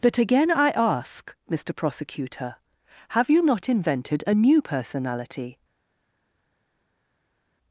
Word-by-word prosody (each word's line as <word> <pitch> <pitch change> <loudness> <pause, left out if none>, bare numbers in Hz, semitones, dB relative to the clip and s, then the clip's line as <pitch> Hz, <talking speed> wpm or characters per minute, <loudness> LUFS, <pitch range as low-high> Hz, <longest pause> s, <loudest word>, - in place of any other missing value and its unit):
But 245 0 +3
again 255 - +3
I 290 -3 +4
ask, 225 - -1
Mister 170 0 -4
Prosecutor, 135 -4 -6 0.5
have 240 +4 +1
you 330 +3 +5
not 255 - +1
invented 150 - -1
a 205 - +1
new 250 +9 +5
personality? 130 - -6
180 Hz, 100 wpm, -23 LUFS, -, 0.5 s, you